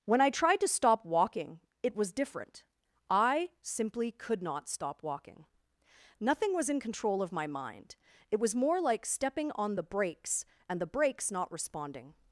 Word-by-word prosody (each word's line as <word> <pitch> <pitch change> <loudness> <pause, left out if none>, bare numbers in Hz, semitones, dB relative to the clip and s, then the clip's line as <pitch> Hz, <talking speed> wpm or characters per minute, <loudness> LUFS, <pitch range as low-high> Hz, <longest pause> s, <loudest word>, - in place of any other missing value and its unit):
When 235 +5 +5
I 275 - +8
tried 335 +7 +4
to 395 - +4
stop 225 - +5
walking 165 -1 +1 0.2
it 245 -3 0
was 210 -3 0
different. 280 +9 -6 0.4
I 255 - +4
simply 230 +1 -2
could 225 -2 -4
not 155 -4 -5
stop 140 +3 -5
walking. 155 +1 -8 0.7
Nothing 305 - +2
was 320 -4 +1
in 285 -1 0
control 215 -4 -1
of 190 - -3
my 155 -3 -3
mind. 135 -2 -9 0.3
It 215 - +1
was 230 -1 +2
more 305 +9 +3
like 235 -8 +1
stepping 295 +3 -1
on 210 -1 -2
the 175 - -1
brakes 185 0 -1 0.2
and 180 0 -3
the 180 - -1
brakes 270 - +1
not 180 -3 -3
responding. 145 -4 -7
215 Hz, 170 wpm, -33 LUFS, 170-270 Hz, 0.7 s, I